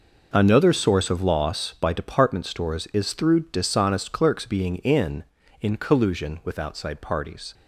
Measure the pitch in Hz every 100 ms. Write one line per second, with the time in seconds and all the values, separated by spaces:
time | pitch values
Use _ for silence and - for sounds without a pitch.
0 | _ _ _ 101 101 113 180 - - 95
1 | - 87 92 78 76 - - - 82 85
2 | - - 135 92 - - 85 80 - 104
3 | 98 - 160 165 160 92 - 113 98 95
4 | - - 160 - - 98 90 90 123 151
5 | 85 71 - _ _ _ 107 107 - 143
6 | 104 85 76 78 - 85 76 - 76 73
7 | - 80 80 - - -